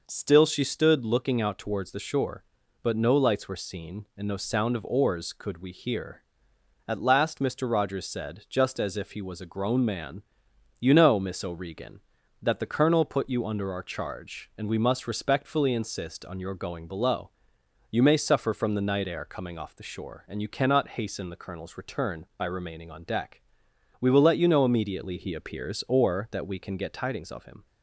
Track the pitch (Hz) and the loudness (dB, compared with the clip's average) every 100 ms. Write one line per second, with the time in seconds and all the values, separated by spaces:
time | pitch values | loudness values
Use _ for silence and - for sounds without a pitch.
0 | - - - 147 156 - 135 - 156 156 | -12 -12 6 8 8 2 -2 2 4 4
1 | 113 120 - 123 107 98 104 101 95 123 | 2 0 2 0 0 -4 -4 -4 -4 -10
2 | - 143 101 - _ _ _ _ 120 113 | -2 -2 -2 -6 _ _ _ _ -2 2
3 | 113 143 127 104 - 95 - 90 82 95 | 4 4 4 2 -4 -10 -8 -12 -10 -12
4 | 101 - 101 98 - 110 113 120 - 127 | -14 -8 -6 -4 -2 0 0 -2 -2 2
5 | 127 85 - - - 85 90 - 127 110 | 2 0 -6 -8 -8 -8 -12 -10 -6 -6
6 | 78 - _ _ _ _ _ _ - 110 | -6 -16 _ _ _ _ _ _ -6 -2
7 | 120 135 156 - 135 - 123 110 101 98 | 4 4 4 0 -2 -2 0 0 0 -4
8 | - 95 73 80 - 131 131 - 104 95 | -8 -8 -8 -12 -4 2 2 2 -2 -2
9 | 95 107 95 85 85 98 98 127 117 92 | -6 -8 -8 -10 -10 -4 0 2 2 0
10 | 73 87 _ _ _ _ _ _ 123 156 | -6 -12 _ _ _ _ _ _ 6 8
11 | 160 107 95 - 95 85 87 80 55 53 | 8 6 0 -4 -8 -6 -10 -10 -14 -16
12 | _ _ _ _ 120 110 107 - 156 165 | _ _ _ _ -2 -2 -4 2 4 4
13 | 156 - 135 123 107 104 98 90 - - | 2 -2 0 -2 -2 -2 -4 -6 -8 -8
14 | 78 62 82 - - - 107 110 120 127 | -6 -8 -12 -16 -16 -8 -2 2 2 2
15 | - 113 - 139 - 160 139 120 110 - | -2 -4 0 0 0 0 2 0 -4 -6
16 | 82 - - 92 92 95 92 85 82 95 | -8 -10 -10 -8 -8 -6 -6 -6 -8 -2
17 | 127 107 - _ _ _ _ _ _ 113 | -2 -2 -8 _ _ _ _ _ _ 6
18 | 135 151 - 143 117 104 107 104 101 101 | 6 6 4 2 2 0 0 0 0 -2
19 | 92 82 73 - 90 85 76 _ 107 - | -2 -6 -10 -10 -10 -10 -12 _ -14 -12
20 | 71 53 - 104 104 - 127 139 - - | -12 -14 -10 -6 -6 0 4 4 2 -6
21 | 104 - 92 87 - 85 85 - - - | -6 -6 -8 -10 -12 -10 -10 -12 -8 -4
22 | 117 82 82 _ 90 92 87 80 82 78 | -4 -4 -12 _ -4 -4 -8 -10 -14 -14
23 | 87 110 - - _ _ _ _ _ _ | -4 -4 -4 -18 _ _ _ _ _ _
24 | 127 139 156 165 170 151 127 120 101 92 | 6 8 6 6 4 6 6 4 0 -4
25 | 95 90 98 78 - 71 67 - - 131 | -6 -6 -6 -8 -8 -8 -6 -8 0 4
26 | 110 90 110 95 85 95 - 92 85 - | 4 0 -4 -8 -6 -8 -6 -6 -6 -6
27 | 127 110 80 - - - _ _ | -8 -8 -10 -14 -16 -20 _ _